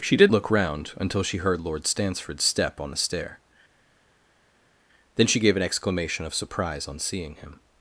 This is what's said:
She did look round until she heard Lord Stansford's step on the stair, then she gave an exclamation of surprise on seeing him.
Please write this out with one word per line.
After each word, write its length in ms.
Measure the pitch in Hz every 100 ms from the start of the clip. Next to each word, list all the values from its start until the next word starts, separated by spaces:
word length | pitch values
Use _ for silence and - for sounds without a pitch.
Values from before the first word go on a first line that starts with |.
She 160 | - 131
did 140 | 196
look 180 | 110 -
round 440 | 107 90 73 - -
until 240 | 92 98
she 160 | 95 98
heard 240 | 95 85
Lord 240 | 82 78 -
Stansford's 580 | - 98 90 - 71
step 360 | - - 80 -
on 120 | 71
the 60 | 69
stair, 460 | - 87 - - _ _ _ _ _ _ _ _ _ _ _ _ _ _ _ _ _
then 140 | - 117
she 100 | 123
gave 160 | 107
an 80 | 95
exclamation 640 | 90 - 104 90 82 -
of 100 | 80
surprise 540 | - - - 87 76 -
on 100 | 76
seeing 380 | - 95 82 80
him. 240 | 73 - _ _